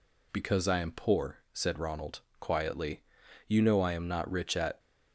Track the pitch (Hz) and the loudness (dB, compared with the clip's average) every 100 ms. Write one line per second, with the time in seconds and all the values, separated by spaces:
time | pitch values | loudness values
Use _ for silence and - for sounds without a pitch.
0 | _ _ _ 101 - 98 90 90 82 - | _ _ _ -6 0 0 2 0 0 -4
1 | - 92 71 - _ - 90 76 80 78 | 2 2 2 -8 _ -4 -4 -2 -4 -4
2 | 73 - _ _ - 80 80 80 78 76 | -8 -10 _ _ -2 0 0 -4 -6 -6
3 | _ _ - - _ 107 110 104 92 85 | _ _ -20 -20 _ 4 6 4 2 0
4 | 87 87 85 92 85 87 80 - _ _ | -2 -4 -2 -4 -2 -2 -2 -6 _ _
5 | _ | _